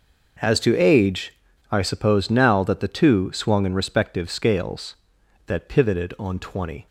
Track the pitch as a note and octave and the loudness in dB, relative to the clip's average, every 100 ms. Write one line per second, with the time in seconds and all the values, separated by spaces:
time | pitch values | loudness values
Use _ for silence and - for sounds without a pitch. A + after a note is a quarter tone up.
0 | _ _ _ - A2 A2 A#2+ - F3+ C#3+ | _ _ _ -6 -2 0 2 2 4 6
1 | G2 F#2 - _ _ _ _ G#2 F#2 - | 4 -2 -12 _ _ _ _ -4 -2 -2
2 | A2 G#2 F#2+ A#2 C3 G2 F#2+ F#2+ - - | 2 2 2 2 4 4 0 -2 -4 2
3 | D#3+ G2+ F#2 - - G2+ F#2+ F#2+ - A2 | 4 4 0 -6 -2 0 0 -2 -2 -2
4 | G#2 F#2+ E2+ - A#2+ F#2+ - - - - | -2 -6 -8 -2 0 0 -4 -10 -14 -20
5 | _ _ _ _ - F2 - - A#2 F2+ | _ _ _ _ -8 -8 -2 0 0 -2
6 | F2 - G2 F2+ - G#2 E2+ D2+ - | -6 -8 -8 -8 -8 -8 -8 -10 -16